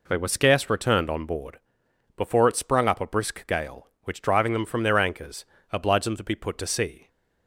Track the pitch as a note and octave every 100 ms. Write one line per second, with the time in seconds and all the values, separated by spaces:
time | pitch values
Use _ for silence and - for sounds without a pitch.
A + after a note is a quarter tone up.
0 | _ F2+ F#2 - C3+ C#3 - G#2+ B2 G#2
1 | E2 D#2+ D#2 D#2+ C2 - _ _ _ _
2 | _ - G#2 A#2 A#2 - - B2+ A#2 F#2
3 | F#2 G#2+ G#2+ - - F2 D2 B1 _ _
4 | - - - G2+ A2+ A2+ G#2+ A#2 A2 G#2
5 | F#2+ E2+ E2 - - _ _ G2 G2+ G2+
6 | A2+ G#2 G2+ A2 - - F#2 - F#2 -
7 | _ _ _ _